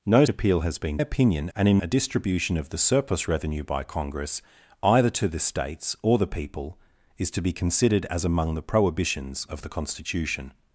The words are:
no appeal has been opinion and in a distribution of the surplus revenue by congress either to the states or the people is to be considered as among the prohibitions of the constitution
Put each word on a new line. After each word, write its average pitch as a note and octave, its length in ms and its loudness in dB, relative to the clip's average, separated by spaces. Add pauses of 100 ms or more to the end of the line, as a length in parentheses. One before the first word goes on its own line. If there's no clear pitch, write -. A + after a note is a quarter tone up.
no A#2+ 220 6
appeal F#2+ 340 2
has D#2+ 180 -2
been D2+ 200 -4
opinion F2 560 2
and G2+ 120 2
in G2+ 140 6
a - 60 -4
distribution G2 720 -2
of D2+ 140 -4
the D#2+ 80 -8
surplus C3 500 0
revenue D#2 340 -2
by C#2 220 -4
congress C#2+ 560 -6 (420)
either A#2+ 280 6
to - 180 -2
the D#2+ 100 -2
states - 640 -6
or A2+ 160 4
the G2+ 80 4
people D2 520 -8 (400)
is F#2+ 140 -2
to G2 100 -2
be F2 100 0
considered F#2+ 540 2
as E2+ 180 -4
among E2 300 2
the D#2 80 -4
prohibitions E2 840 -2
of D2 140 -10
the D2 60 -10
constitution D2+ 840 -6 (240)